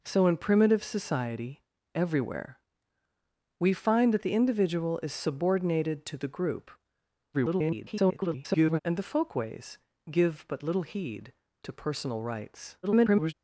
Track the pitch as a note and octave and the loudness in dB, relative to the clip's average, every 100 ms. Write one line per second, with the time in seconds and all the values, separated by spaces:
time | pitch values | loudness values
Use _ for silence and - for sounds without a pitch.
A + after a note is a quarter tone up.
0 | - G3 F3+ E3+ - G3+ G#3+ G#3+ - G#3 | 0 4 4 2 4 6 6 4 0 -8
1 | - C#3+ A#2+ A#2 A#2+ C#3+ _ _ _ - | -2 -2 -2 -6 -8 -12 _ _ _ -4
2 | F3 D#3 A#2+ D2+ - - _ _ _ _ | 0 0 0 -6 -8 -16 _ _ _ _
3 | _ _ _ _ _ _ F3+ F#3 - A3+ | _ _ _ _ _ _ 0 2 2 4
4 | A#3+ G#3+ - G#3+ B3 G#3+ F#3 E3+ E3 E3 | 4 2 0 0 2 2 0 0 -2 -4
5 | D3+ - D#3 C#3 F3 F#3+ F3+ D#3+ D#3 D3+ | -6 -4 -4 -2 0 0 0 0 -2 -4
6 | - C3+ C#3 - F3+ A#2+ - - _ _ | -8 -8 -8 -4 -4 -4 -10 -20 _ _
7 | _ _ _ C#3+ C3 F3+ D#3+ A2+ - G#3+ | _ _ _ -2 0 0 0 -2 -8 2
8 | F#3+ - F3+ C#3+ - D#3+ D#3+ D#3+ E3+ F3 | 2 2 -4 -4 -2 2 4 2 -2 -4
9 | G3 D4+ E4 C3 A2 - - - _ _ | -2 -4 -2 -4 -6 -8 -14 -20 _ _
10 | - D#3 F3 D#3 - C#3 D3 F#3 E3 G3+ | -4 0 0 0 -10 -6 -2 -2 -4 -6
11 | D#3 G#2 G#2+ _ _ _ - - D3+ D3 | -6 -8 -14 _ _ _ -16 -8 -6 -6
12 | C#3 A2+ A#2 A2+ G#2 - - - G3 A3+ | -6 -6 -6 -8 -10 -16 -20 -8 2 4
13 | A3+ G3+ D#3+ - | 6 4 2 -4